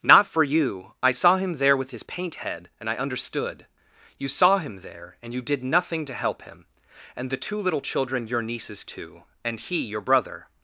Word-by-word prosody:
"Not 205 - +10
for 160 - +3
you! 130 -10 0
I 130 - +7
saw 175 +9 +5
him 185 -2 -2
there 140 -1 +5
with 130 0 -5
his 120 - -8
paint 180 -2 -6
head - - -7
and - - -5
I - - 0
understood! - - -4 0.5
You 135 - -4
saw 185 +8 +6
him 125 - -7
there, 85 -1 -14
and 120 0 -10
you 125 - -3
did 140 0 -2
nothing 165 +3 +1
to 130 - -8
help - - -2
him! - - -17 0.5
And 125 +1 -5
the 135 - -2
two 210 0 -4
little 185 -8 0
children 130 -3 -2
your 120 0 0
nieces, 115 -2 -6
too, - - -11 0.2
and 115 -2 -3
he 180 - -2
your 105 -1 -5
brother!" - - +1
130 Hz, 210 wpm, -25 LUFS, 120-165 Hz, 0.5 s, Not